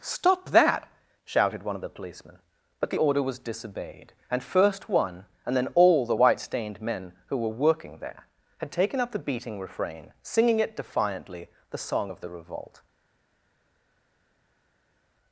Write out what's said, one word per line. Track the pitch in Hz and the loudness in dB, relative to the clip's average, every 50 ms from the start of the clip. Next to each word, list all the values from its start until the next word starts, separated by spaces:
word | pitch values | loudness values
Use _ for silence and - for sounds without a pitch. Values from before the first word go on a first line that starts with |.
| - | -8
"Stop | - - - - 359 381 359 - 139 | -8 -8 2 2 2 2 2 -2 6
that!" | 143 220 294 285 - - - - _ _ _ _ _ _ _ | 6 6 6 6 2 -2 -6 -14 _ _ _ _ _ _ _
shouted | - - 127 104 98 101 95 | -2 2 2 2 2 0 -4
one | 98 104 98 | -6 -6 -6
of | 95 90 | -6 -8
the | 87 | -10
policemen, | - - 95 90 85 - - - 90 - _ _ _ _ _ _ _ _ | -10 -10 -12 -12 -12 -14 -20 -20 -20 -20 _ _ _ _ _ _ _ _
but | - - | -4 -4
the | - | 0
order | - 160 147 135 143 | 2 2 2 2 2
was | 135 131 120 | 0 -2 -6
disobeyed, | 107 _ 120 110 - - 104 95 104 90 80 78 85 82 - _ _ _ _ | -6 _ -8 -8 -8 -10 -10 -8 -8 -10 -10 -12 -16 -20 -20 _ _ _ _
and | 127 127 | -4 -4
first | - - - 180 202 202 196 - - - | -4 2 4 4 4 4 2 -2 -6 0
one | 208 165 113 92 87 90 101 _ _ _ _ | 0 0 0 0 -4 -10 -16 _ _ _ _
and | 127 131 | 0 0
then | 127 127 127 - | 0 0 2 6
all | - 175 180 175 143 120 | 6 6 8 6 4 2
the | 113 | 0
white | 113 107 123 123 110 | 4 6 6 6 6
stained | - - - 127 123 110 107 101 90 | 2 -4 -6 -4 -4 -4 -4 -8 -6
men | 110 113 110 95 95 90 - _ _ | -4 -4 -4 -4 -6 -12 -16 _ _
who | _ 143 | _ -4
were | 123 117 110 110 117 139 | -2 -2 -4 -2 2 2
working | 156 156 156 - 147 78 80 | 2 2 2 -4 -16 -12 -10
there | 80 - - - - _ _ _ _ _ _ | -10 -10 -10 -12 -20 _ _ _ _ _ _
had | _ 123 117 | _ -10 -6
taken | - 170 190 196 - 262 | 0 0 0 0 2 -4
up | 247 240 | -4 -4
the | - 185 - | -4 -6 -4
beating | 151 131 117 - 120 107 | -4 -4 -4 -4 -6 -6
refrain, | 98 95 92 - - 101 87 80 80 73 - _ _ | -6 -8 -8 -4 -4 -4 -4 -4 -10 -14 -18 _ _
singing | _ - - 226 233 240 226 220 | _ -2 2 2 4 4 2 2
it | 220 220 - | 0 -2 -4
defiantly | - 135 - - 131 107 104 98 90 76 - 90 87 85 _ _ _ _ _ | -10 -10 -2 0 0 0 0 -2 -4 -8 -10 -12 -12 -12 _ _ _ _ _
the | - | -10
Song | - - - 139 117 101 98 | -10 -6 -4 -2 -2 -2 -4
of | 90 - | -8 -10
the | - 87 | -10 -10
Revolt. | 87 85 80 82 85 - - - _ - _ _ _ _ _ _ _ _ _ _ _ _ _ _ _ _ _ _ _ _ _ _ _ _ _ _ _ _ _ _ _ _ _ _ _ _ _ _ _ _ _ _ _ _ _ _ _ _ _ _ | -10 -10 -10 -10 -10 -10 -10 -12 _ -20 _ _ _ _ _ _ _ _ _ _ _ _ _ _ _ _ _ _ _ _ _ _ _ _ _ _ _ _ _ _ _ _ _ _ _ _ _ _ _ _ _ _ _ _ _ _ _ _ _ _